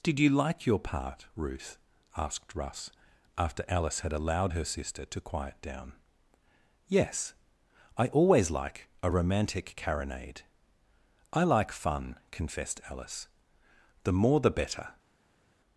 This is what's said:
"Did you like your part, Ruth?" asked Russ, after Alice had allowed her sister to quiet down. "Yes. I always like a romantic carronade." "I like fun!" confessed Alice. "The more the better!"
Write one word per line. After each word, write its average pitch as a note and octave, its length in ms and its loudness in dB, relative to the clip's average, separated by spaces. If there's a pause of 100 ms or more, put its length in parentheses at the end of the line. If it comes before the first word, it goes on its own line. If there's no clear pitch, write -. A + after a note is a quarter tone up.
"Did D3 160 0
you D3 120 8
like C#3+ 340 2
your G#2+ 140 4
part, - 560 -8
Ruth?" C2+ 420 -6 (400)
asked - 380 -6
Russ, - 340 -6 (480)
after - 300 -2
Alice E2+ 320 0
had E2 120 -4
allowed D#2+ 420 0
her E2 120 -2
sister - 420 -8
to - 160 -8
quiet C#2 400 -8
down. C2 320 -12 (960)
"Yes. - 460 0 (640)
I A#2+ 100 4
always D3+ 420 6
like C#2 400 -6 (140)
a F2+ 80 2
romantic F#2 680 2
carronade." C#2 680 -6 (920)
"I E3 120 4
like A#2 280 4
fun!" C#2 460 -4 (120)
confessed - 480 -6 (120)
Alice. - 380 -12 (760)
"The F#2+ 100 2
more A#2+ 260 6
the B2+ 120 4
better!" - 420 -6 (840)